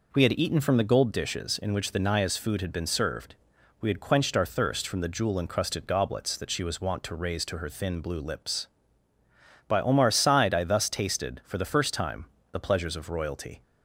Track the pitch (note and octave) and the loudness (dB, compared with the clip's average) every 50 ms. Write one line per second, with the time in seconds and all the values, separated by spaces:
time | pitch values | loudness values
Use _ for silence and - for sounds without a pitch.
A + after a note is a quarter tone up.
0 | _ _ - C#3+ C3+ A#2 A2 - D#3+ E3 D#3+ D#3 C#3 - C3+ A#2 A2 G#2 B2 C3 | _ _ 4 6 6 6 6 2 2 2 2 2 4 4 4 4 4 6 6 4
1 | C3+ A2+ - F#2 D#2 - - - - - - - - G#2 G2+ G2+ G2+ - - G2+ | 4 4 0 -2 -4 -2 -6 -6 -6 -6 -6 -4 -2 -2 -2 -2 -2 -2 -2 0
2 | F#2+ G2+ G#2 G#2 G2 F2 - - - A2 G#2+ F#2+ G2 E2+ D#2+ F2 E2 D#2+ - - | 2 2 2 2 2 0 -2 -2 -2 -2 -2 0 -2 -4 -4 -4 -4 -2 0 0
3 | A2+ F2 B1 A1+ - - - _ _ _ _ _ _ _ _ _ - G#2+ F#2+ - | 0 0 -2 -6 -12 -14 -20 _ _ _ _ _ _ _ _ _ -2 -2 -2 -2
4 | - - D3 C#3 C3+ - - G#2+ F2+ - - - A#2 C#2+ - - - - - F#2 | 2 2 2 4 4 2 2 0 0 0 0 -2 -2 0 -2 -4 -6 -4 -4 -2
5 | E2+ E2+ E2 - A2+ A2 G2 F#2 E2+ E2+ - - F2+ - - E2 - - F2+ G2 | -2 -2 -2 -2 -2 0 0 -2 -4 -2 -2 -2 -2 -2 -4 -6 -4 -2 0 0
6 | G2 - - G#1 - - - - E2+ - - - F2+ E2+ E2 - F#2+ F#2+ F2+ - | 2 0 -2 -8 -6 -8 -8 -6 -6 -6 -4 -4 -4 -4 -4 -4 -2 -4 -4 -4
7 | - - E2+ D#2+ F2 F2 E2+ E2 - - F2+ D#2+ E2 D2+ - - G2+ F#2+ F2 E2+ | -6 -10 -6 -4 -4 -4 -2 -4 -6 -6 -6 -8 -8 -8 -6 -4 -4 -4 -4 -4
8 | D#2 F2 F2 D#2 C#2+ D#2 C#2+ - _ - - - - _ _ _ _ _ _ _ | -4 -4 -6 -4 -4 -6 -8 -8 _ -6 -6 -6 -6 _ _ _ _ _ _ _
9 | _ _ _ _ _ _ _ _ - - - - _ _ G#2+ G2 - B2 C3+ C#3 | _ _ _ _ _ _ _ _ -20 -20 -20 -20 _ _ 0 2 4 4 4 6
10 | C3+ A2+ G2+ - - D3 C#3 C#3+ A#2 F#2+ F2+ E2+ F2+ E2 G2+ A2 - - - - | 6 4 4 4 4 4 6 6 4 4 2 0 2 2 0 0 0 -2 -2 -4
11 | G#2 F#2 - - E2 B1 B1 - _ - - F#2 F2+ - - D3 C#3 - - - | -2 -2 -2 -4 -4 -6 -8 -12 _ -8 -4 -4 -4 0 0 0 0 0 -2 -4
12 | F#2 D2 G#1+ - D#2+ _ _ _ _ _ - - - - G2+ F#2 E2+ E2 D#2+ E2 | -4 -4 -4 -10 -14 _ _ _ _ _ -10 -8 0 2 2 2 2 -4 -6 -8
13 | D2+ - E2 E2 D#2 D2 C#2 - - - - - _ _ _ _ | -8 -6 -4 -4 -4 -4 -6 -8 -12 -14 -14 -18 _ _ _ _